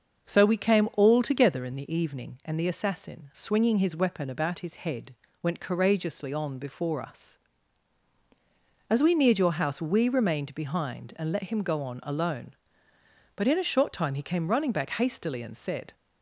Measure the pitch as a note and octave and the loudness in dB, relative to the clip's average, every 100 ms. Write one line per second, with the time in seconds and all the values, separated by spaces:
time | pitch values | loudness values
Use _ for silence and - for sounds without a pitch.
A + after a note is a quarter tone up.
0 | _ _ - G3+ G3+ A3 - A3 G#3+ - | _ _ 2 6 6 4 4 4 4 4
1 | G#3 A#3+ - C4+ A3+ C3 B2+ C3+ C#3+ E3 | 6 6 2 4 4 4 -6 -8 -4 -2
2 | D#3+ C3+ A2+ B2 - D#3 F3 E3+ G3+ F3+ | -2 -4 -10 -12 -6 -2 -2 -2 -4 -4
3 | - - C#3+ - - G#3+ A#3 G#3+ F#3+ D#3 | -12 -14 -16 -12 -2 2 2 2 0 0
4 | F#3 - C3+ B2+ D#3+ F3+ E3+ - E3+ A#2+ | -2 -2 -6 -2 -2 -2 -10 -6 -6 -6
5 | A#2 - _ _ E3+ E3+ - F3+ F#3+ G3+ | -10 -20 _ _ -4 -4 -4 2 2 2
6 | E3+ - C3+ D3 D3+ C3 C#3 - E3+ D3 | -2 -6 -6 -4 -4 -6 -10 -4 -2 -2
7 | A#2 - - - _ _ _ _ _ _ | -6 -12 -16 -18 _ _ _ _ _ _
8 | _ _ _ _ _ _ _ _ _ A#3+ | _ _ _ _ _ _ _ _ _ 4
9 | D#4 E4+ C4 G3 F3+ D#3 D3+ - D#3 G#3 | 4 6 6 6 2 2 -2 -2 0 2
10 | A#3+ C4 G3+ D3+ C#3 - C#3+ E3+ C#3 A#2+ | 4 2 2 0 -4 -6 -4 -2 -2 -6
11 | A#2+ - D#3+ E3+ F#3 A3 F3 D#3 C3+ B2 | -12 -6 -2 -2 -2 -4 -2 -2 -4 -8
12 | C#3+ D3 E3+ C3 A#2+ _ _ _ _ _ | -6 -2 -2 -4 -10 _ _ _ _ _
13 | _ _ _ - G#3 E4+ F4 - C#4 - | _ _ _ -2 0 2 0 0 0 0
14 | D3+ C#3 - F3 E3 B3 D#4 E3 C#3 - | -4 -4 -4 -2 0 0 0 -2 -4 -2
15 | B3+ - E3 B2+ A#2 A2 - C#3+ - _ | -2 -2 -6 -6 -8 -8 -6 -6 -8 _
16 | _ _ | _ _